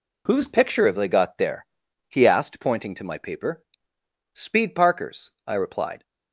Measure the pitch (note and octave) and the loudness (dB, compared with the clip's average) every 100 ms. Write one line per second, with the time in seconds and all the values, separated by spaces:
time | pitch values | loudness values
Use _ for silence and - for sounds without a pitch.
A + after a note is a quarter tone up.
0 | _ _ - C4 C#4 - B3+ - A2+ F#2 | _ _ 0 0 2 0 0 2 0 0
1 | G2 F#2+ F2+ - F2 C2 - _ _ _ | 0 2 0 0 -4 -4 -16 _ _ _
2 | _ - A#2 F2+ - - C#3 A2+ G#2 F2+ | _ 4 6 6 -2 -6 -4 -4 -6 -10
3 | F#2+ D2+ - D#2+ A2 E3 _ _ _ _ | -10 -10 -10 -6 -8 -8 _ _ _ _
4 | _ _ _ - - A3 G#3+ F3+ F3 F3 | _ _ _ -12 -2 0 0 2 2 2
5 | - - - _ - G#2 F#2 - E2 - | -8 -10 -18 _ -6 -4 -4 -4 -6 -8
6 | _ _ _ | _ _ _